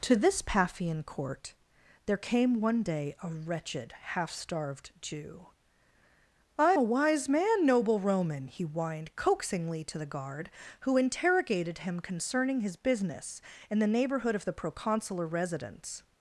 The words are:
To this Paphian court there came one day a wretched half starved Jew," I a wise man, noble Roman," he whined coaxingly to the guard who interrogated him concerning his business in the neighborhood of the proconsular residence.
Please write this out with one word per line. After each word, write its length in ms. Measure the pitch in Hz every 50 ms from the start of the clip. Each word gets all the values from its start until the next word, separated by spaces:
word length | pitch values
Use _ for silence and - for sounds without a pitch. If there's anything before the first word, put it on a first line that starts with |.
To 140 | - - 254
this 260 | 208 247 381 381 -
Paphian 640 | - - - 208 180 180 - - 180 170 160 156 151
court 480 | - - - 139 131 139 - - - - _ _ _ _ _ _ - - _ _
there 100 | - 202
came 420 | 196 - - 233 240 247 254 247 220
one 220 | 214 220 233 233
day 340 | 208 180 160 151 147 143 - -
a 80 | - 170
wretched 640 | 165 156 156 165 170 156 - - - 143 117 - - -
half 300 | - - - 185 165 -
starved 600 | - - - - 175 160 151 139 139 - - - _ -
Jew," 480 | - - 165 151 151 - 160 175 185 - _ _ _ _ _ _ _ _ _ _ _ _ _ _ _ _ _ _ _ _ _
I 160 | - 294 339 381
a 40 | 311
wise 460 | 247 202 233 262 294 311 311 294 262
man, 380 | 269 277 311 370 440 453 415 330
noble 340 | 262 254 247 233 220 220 208
Roman," 480 | 185 202 196 190 180 160 147 139 131
he 160 | 127 - - 180
whined 520 | 156 151 165 165 160 160 156 160 160 _
coaxingly 680 | - - 370 403 381 - - 214 175 165 165 165 160 156
to 120 | - -
the 80 | 160 151
guard 440 | 143 156 143 135 135 139 147 170 - - - - - - _
who 140 | - 269 262
interrogated 840 | 254 262 254 - - - 359 370 370 359 - 180 175 170 170 165 -
him 200 | - 185 175 175
concerning 640 | - - 185 175 - - - 254 262 262 269 262
his 160 | 202 208 170
business 640 | - - 262 254 208 196 175 127 - - - - - - - - - - _
in 100 | 214 214
the 80 | 214
neighborhood 460 | 214 220 233 262 262 277 262 220 233 214
of 120 | 202 -
the 80 | 190 170
proconsular 720 | - - 160 - - - 226 214 220 - - 196 175 170
residence. 760 | 160 165 170 180 175 170 151 120 107 - - - - - - _ _ _ _